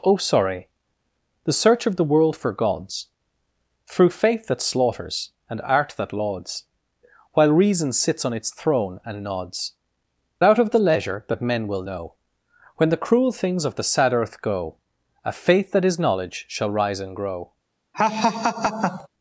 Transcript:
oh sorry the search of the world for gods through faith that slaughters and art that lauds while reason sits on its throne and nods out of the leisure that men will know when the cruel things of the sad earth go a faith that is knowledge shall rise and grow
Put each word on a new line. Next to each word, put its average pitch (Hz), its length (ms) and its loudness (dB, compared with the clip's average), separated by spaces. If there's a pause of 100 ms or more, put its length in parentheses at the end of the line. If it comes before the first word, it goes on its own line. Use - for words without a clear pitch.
oh 196 140 4
sorry 95 500 0 (760)
the 156 100 0
search 233 340 4
of 196 80 -2
the 180 80 0
world 156 340 2
for 120 140 -4
gods 95 560 -4 (800)
through 180 240 4
faith 220 340 0
that - 160 -4
slaughters 113 680 -2 (180)
and 113 120 -6
art 143 360 0
that - 160 -6
lauds 101 520 -6 (680)
while 151 180 6
reason 170 420 2
sits - 320 -2
on 123 80 -2
its - 180 -6
throne 104 540 -2
and 104 180 -8
nods 92 500 -8 (720)
out 214 160 6
of 226 100 2
the 233 80 2
leisure 110 500 0
that 113 140 -2
men 120 260 -2
will 95 160 -4
know 92 320 -10 (640)
when 160 120 4
the 165 80 2
cruel 247 360 2
things 180 320 -2
of 120 100 -4
the - 80 -6
sad 127 300 2
earth 117 280 -2
go 90 340 -4 (500)
a 120 80 -4
faith 185 380 2
that 185 140 0
is 175 140 0
knowledge 95 480 -2
shall 107 220 -4
rise 104 320 -2
and 95 140 -10
grow 95 380 -8 (1700)